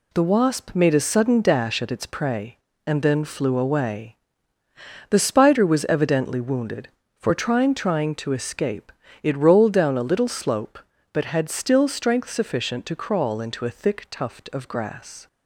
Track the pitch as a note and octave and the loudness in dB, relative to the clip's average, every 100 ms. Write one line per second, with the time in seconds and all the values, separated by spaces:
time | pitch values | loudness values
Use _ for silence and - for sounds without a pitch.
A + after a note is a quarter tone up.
0 | _ - E3+ G#3 C4 B3 - F3+ F3 D3+ | _ -2 2 2 2 -2 -6 2 4 4
1 | - G#3+ A3+ A#3+ G#3 C#3 A2+ - A#2+ B2 | 2 2 4 4 4 2 0 -6 -6 -8
2 | - - C#3+ A2+ A2 _ _ _ - D3+ | -8 -6 -4 -4 -8 _ _ _ -4 0
3 | D3+ D3 D3+ - C3+ B2+ C3 D3 A#2+ G#2 | 2 0 -4 -2 -2 0 0 -2 -2 -6
4 | A2+ _ _ _ _ _ _ _ - - | -12 _ _ _ _ _ _ _ -20 -20
5 | - G3+ - - C#4 C4+ F#3 D#3 - D#3+ | 0 0 4 6 6 6 2 2 0 0
6 | D3 C3+ B2 B2+ B2 C3 A2 A2 - _ | 2 0 0 -4 -4 -4 -6 -10 -14 _
7 | _ _ A3 G#3 - A#3+ C4+ C4+ G3+ D#3+ | _ _ -2 0 0 0 0 0 -2 0
8 | D3+ D3+ - C3 - - D3 G2+ - _ | -2 -4 -6 -6 -6 -6 -6 -6 -14 _
9 | _ - D3+ C#3+ D#3 F#3+ A3+ G3 D3+ C3 | _ -6 -4 4 6 8 6 4 2 0
10 | B2 F#3+ B3 - - A2 A2+ - _ _ | 0 0 0 -2 -4 -4 -6 -16 _ _
11 | _ D3+ - E3 D#3+ - - C4 C#4+ - | _ -6 -2 -4 -4 -6 2 2 2 -2
12 | A#3+ B3 - - A#3 C3 - B2 - E3 | -2 -2 -4 -6 -4 -4 -4 -8 -8 -10
13 | - G3+ B2+ A2 A2+ - A#2+ - G3+ G#3 | -4 -2 -2 -4 -8 -6 -8 -4 -4 -4
14 | - - B2 - - C#3 B2+ A#2+ G#2+ A#2 | -14 -8 -8 -10 -10 -10 -8 -8 -8 -10
15 | - - - _ | -18 -20 -20 _